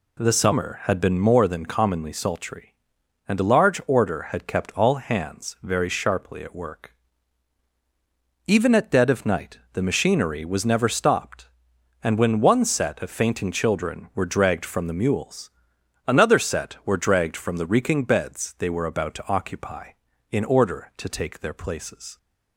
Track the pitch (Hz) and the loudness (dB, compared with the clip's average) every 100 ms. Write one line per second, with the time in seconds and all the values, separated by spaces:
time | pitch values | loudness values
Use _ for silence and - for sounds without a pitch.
0 | _ - 117 113 107 107 - - - 95 | _ -2 0 4 2 2 -4 -6 -2 0
1 | 95 90 104 123 95 87 80 - 107 85 | 2 2 4 4 4 0 -4 0 0 0
2 | 78 - 101 85 - - _ _ _ _ | -6 -6 -6 -6 -10 -16 _ _ _ _
3 | _ _ - 95 98 135 196 - - 127 | _ _ -6 -2 4 4 4 0 0 2
4 | 104 78 - - - 92 - - 113 139 | 2 -2 -6 -8 -4 -4 -4 0 2 2
5 | - 110 76 - - - 90 92 90 - | -4 -4 -4 -12 -18 -16 -4 -2 -2 -2
6 | - 92 - 78 78 87 82 78 - _ | -2 -2 -6 -14 -14 -12 -14 -14 -20 _
7 | _ _ _ _ _ _ _ _ _ _ | _ _ _ _ _ _ _ _ _ _
8 | _ _ _ _ - 214 247 226 - 131 | _ _ _ _ 2 4 6 2 4 4
9 | 123 127 110 90 - - _ - 92 - | 4 2 0 -2 -4 -20 _ -4 -2 0
10 | 180 190 85 76 82 98 113 113 113 - | 2 2 0 -4 -4 -2 0 0 0 0
11 | 151 117 - - - _ _ _ _ _ | 0 0 -4 -20 -20 _ _ _ _ _
12 | 117 110 117 110 139 247 233 - 80 - | -2 2 2 4 4 4 0 0 -2 -4
13 | 92 - 113 113 98 - 117 95 82 80 | -12 -2 0 0 -4 0 0 0 -2 -8
14 | - - 87 98 95 82 - - 85 82 | -10 -4 -2 2 2 2 -4 -4 -4 -2
15 | 127 98 - - - _ _ _ _ _ | 0 -2 -6 -16 -20 _ _ _ _ _
16 | - 131 226 226 - 82 73 - - 95 | 0 4 6 4 2 -4 -6 -10 -2 0
17 | 101 92 82 - - 87 82 117 127 151 | 2 2 2 -4 -8 -6 0 0 0 -4
18 | 123 110 71 - - _ 90 85 82 78 | 0 0 0 -10 -12 _ -4 -2 -4 -4
19 | 78 - - 95 - - - 78 - _ | -6 -8 -2 -2 -2 -12 -12 -14 -16 _
20 | _ _ _ 113 110 131 107 71 - - | _ _ _ -4 2 4 4 0 -12 -12
21 | 98 - 78 - 80 - - 80 - - | -10 -6 -8 -6 -10 -8 -8 -8 -10 -16
22 | - - _ _ _ | -20 -20 _ _ _